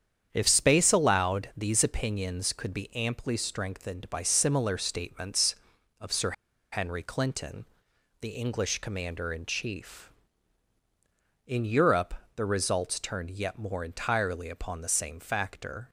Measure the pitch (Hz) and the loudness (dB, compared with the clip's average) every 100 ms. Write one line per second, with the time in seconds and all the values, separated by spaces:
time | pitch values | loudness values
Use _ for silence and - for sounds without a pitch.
0 | _ _ _ 113 104 - 139 156 - 196 | _ _ _ 0 4 6 8 6 6 6
1 | 139 95 92 98 - - 107 107 - - | 6 6 4 0 -2 -4 0 2 2 2
2 | 113 104 92 90 98 - 104 101 - 123 | -2 -2 -2 -2 -4 -4 -6 -6 -6 -4
3 | 117 120 - 117 - - 95 92 - 92 | -2 -2 -2 -2 -2 -4 -4 -4 -8 -8
4 | - 85 87 - 151 143 110 92 - 90 | -8 -4 0 4 4 4 2 0 -2 -4
5 | 87 - 92 - - - _ _ _ _ | -8 -8 -4 0 0 0 _ _ _ _
6 | 107 - 92 - _ _ _ - 90 85 | -6 -2 -2 -4 _ _ _ -4 -2 -4
7 | - - 131 - - 95 - _ _ _ | -4 -2 -2 -2 -8 -12 -16 _ _ _
8 | _ _ 113 120 120 110 95 - - 95 | _ _ -10 -4 -2 0 0 -2 -2 -4
9 | 87 85 85 82 87 - 120 92 - - | -4 -4 -4 -4 -4 -4 -4 -8 -12 -20
10 | - _ _ _ _ _ _ _ _ _ | -20 _ _ _ _ _ _ _ _ _
11 | _ _ _ _ - 123 110 120 170 92 | _ _ _ _ -4 -2 2 4 6 6
12 | 90 - _ - 104 98 - 92 90 - | 2 -6 _ -4 0 2 2 0 0 -4
13 | - 101 85 101 95 120 101 92 85 - | -4 -6 -6 -6 -6 -6 -6 -4 -4 -4
14 | - 113 98 85 85 87 - 85 80 - | 0 2 2 -2 -8 -8 -6 -6 -2 -2
15 | 78 80 - 107 95 - - - 123 | -2 -10 -4 -2 -2 -6 -10 -10 -12